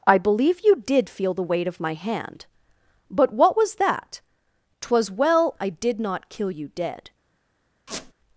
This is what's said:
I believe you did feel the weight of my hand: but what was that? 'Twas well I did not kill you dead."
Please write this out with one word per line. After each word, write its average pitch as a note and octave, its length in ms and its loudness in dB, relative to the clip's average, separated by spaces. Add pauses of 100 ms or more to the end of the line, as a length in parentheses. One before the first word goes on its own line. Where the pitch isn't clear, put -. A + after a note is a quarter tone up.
I G3 100 6
believe G#3+ 480 0
you G4+ 120 8
did B3 320 0
feel F#3+ 240 -4
the F#3 100 -4
weight F3 240 -2
of F3 120 -8
my D#3+ 140 -4
hand: E3+ 540 -8 (640)
but B3 200 2
what C#4 240 4
was A4 200 0
that? - 460 -4 (580)
'Twas A3+ 320 -2
well D#4+ 480 2
I F#3+ 100 -4
did G#3+ 300 -4
not G3 300 -6
kill G3+ 200 -6
you D3+ 220 -8
dead." - 400 -8 (1300)